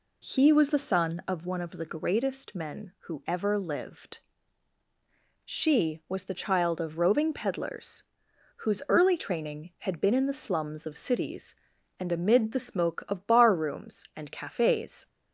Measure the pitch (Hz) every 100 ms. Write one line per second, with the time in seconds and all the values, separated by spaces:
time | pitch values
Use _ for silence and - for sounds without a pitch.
0 | _ _ - - 285 302 285 - - 180
1 | 165 170 - 180 175 180 175 165 165 156
2 | 170 208 269 262 - 180 156 143 175 _
3 | - 156 - 175 202 208 180 143 - -
4 | - - _ _ _ _ _ _ _ _
5 | _ _ _ _ - - 320 277 160 160
6 | _ 190 - 180 - 190 175 170 165 160
7 | 175 233 320 294 208 170 139 - - -
8 | _ _ _ _ _ _ 226 202 - 202
9 | 370 359 - 165 151 151 160 _ - 160
10 | 196 254 269 277 - 170 151 151 156 147
11 | - - 143 - - - _ _ _ _
12 | 180 170 180 240 220 254 - 190 170 -
13 | - 196 - 233 233 170 156 92 - -
14 | - - 147 - 143 - 233 135 - -
15 | - _ _